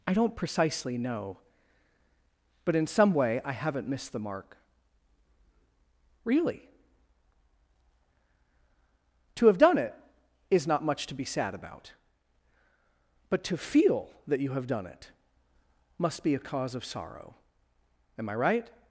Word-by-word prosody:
'I 185 Hz, -, +2 dB
don't 225 Hz, +2 st, +2 dB
precisely 160 Hz, -6 st, -1 dB
know. 110 Hz, -6 st, -6 dB, 1.3 s
But 175 Hz, -, +1 dB
in 160 Hz, -1 st, +2 dB
some 205 Hz, 0 st, +5 dB
way 130 Hz, -4 st, +2 dB
I 140 Hz, -, -3 dB
haven't 140 Hz, 0 st, -4 dB
missed 135 Hz, -1 st, -6 dB
the -, -, -6 dB
mark.' 100 Hz, -3 st, -10 dB, 1.7 s
'Really? 280 Hz, +9 st, 0 dB, 2.7 s
To 235 Hz, -, +5 dB
have 210 Hz, -, +9 dB
done 325 Hz, +3 st, +8 dB
it -, -, -2 dB, 0.5 s
is 185 Hz, -3 st, +4 dB
not 150 Hz, -2 st, +2 dB
much 145 Hz, -2 st, -2 dB
to -, -, -9 dB
be 135 Hz, 0 st, -7 dB
sad -, -, -3 dB
about, -, -, -15 dB, 1.4 s
but 185 Hz, -1 st, 0 dB
to 175 Hz, -, -2 dB
feel 315 Hz, -, +3 dB, 0.2 s
that -, -, +1 dB
you 140 Hz, -1 st, -2 dB
have 135 Hz, -2 st, -4 dB
done 120 Hz, -8 st, -3 dB
it 85 Hz, -, -18 dB, 0.9 s
must -, -, -2 dB
be -, -, +2 dB
a 135 Hz, -, -1 dB
cause 130 Hz, -2 st, -5 dB
of 125 Hz, -3 st, -8 dB
sorrow. -, -, -11 dB, 0.8 s
Am 110 Hz, -, -7 dB
I 105 Hz, -, -6 dB
right? 220 Hz, -, +1 dB
145 Hz, 135 wpm, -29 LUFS, 125-190 Hz, 2.7 s, have